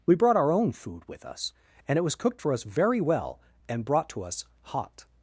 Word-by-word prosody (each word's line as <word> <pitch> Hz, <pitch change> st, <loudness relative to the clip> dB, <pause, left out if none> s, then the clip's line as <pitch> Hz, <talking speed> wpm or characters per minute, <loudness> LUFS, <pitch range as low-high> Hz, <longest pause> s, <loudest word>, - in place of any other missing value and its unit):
We 175 Hz, -, +8 dB
brought 235 Hz, +2 st, +6 dB
our 155 Hz, -6 st, +4 dB
own 215 Hz, +6 st, +3 dB
food 85 Hz, -1 st, -14 dB
with -, -, -15 dB
us -, -, -6 dB, 0.3 s
and 140 Hz, -, +2 dB
it 170 Hz, -, +3 dB
was 160 Hz, -4 st, 0 dB
cooked 240 Hz, +1 st, -1 dB
for 150 Hz, -, +1 dB
us 120 Hz, -2 st, -3 dB
very 205 Hz, -, +2 dB
well 165 Hz, -, 0 dB, 0.3 s
and 115 Hz, -1 st, -4 dB
brought 155 Hz, +5 st, +2 dB
to 105 Hz, -, -8 dB
us 90 Hz, -8 st, -6 dB, 0.2 s
hot. -, -, -7 dB
155 Hz, 230 wpm, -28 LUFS, -, 0.3 s, We